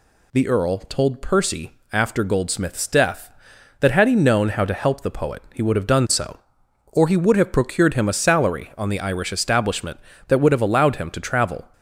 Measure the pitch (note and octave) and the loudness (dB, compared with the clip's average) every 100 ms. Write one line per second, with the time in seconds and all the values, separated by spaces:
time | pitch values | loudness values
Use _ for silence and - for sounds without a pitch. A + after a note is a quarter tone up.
0 | _ _ _ B2+ - A#2+ F2 G2 - - | _ _ _ -2 0 0 0 -4 -6 -2
1 | C3+ B2 - F#3+ - D#2+ D#2+ _ _ G#2+ | -2 -2 0 0 0 -8 -12 _ _ -2
2 | A#2 - G2 F#2+ F2+ - F2 - - D3 | -2 -2 -2 -2 -2 -6 -6 -8 -2 0
3 | G#2+ - - - - - _ _ C#3 C#3+ | 0 -4 -18 -20 -20 -20 _ _ 0 2
4 | A3+ A#3 C3+ G#2+ G#2+ G#2+ F#2 F2+ C#3 C3+ | 2 4 4 4 0 -2 -4 -2 -2 -2
5 | F#2 - D2 - - - A2 G#2+ G2 C3+ | -8 -8 -8 -10 -14 -4 -2 0 2 0
6 | A#2+ - - - _ _ _ _ _ - | 2 -2 -4 -14 _ _ _ _ _ 2
7 | D#3+ F#3 F#3 G3+ F3+ C#3+ B2 - E3 C3 | 4 4 4 4 4 0 -2 2 2 2
8 | G#2 - - E3 A2 D#2+ - - G2+ G2+ | -2 0 2 2 0 -2 -10 -6 -4 -4
9 | G2 F2+ F2+ F#2+ - A#2 G#2 - E2+ - | -4 -6 -6 -6 -2 0 0 -4 -8 -14
10 | - - - C3 D3 C3+ G#2+ A#2+ D3 A#2+ | -20 -20 0 4 4 2 0 2 2 0
11 | E2 - - B2 A2 - - _ | -8 -10 -4 -2 -2 -4 -14 _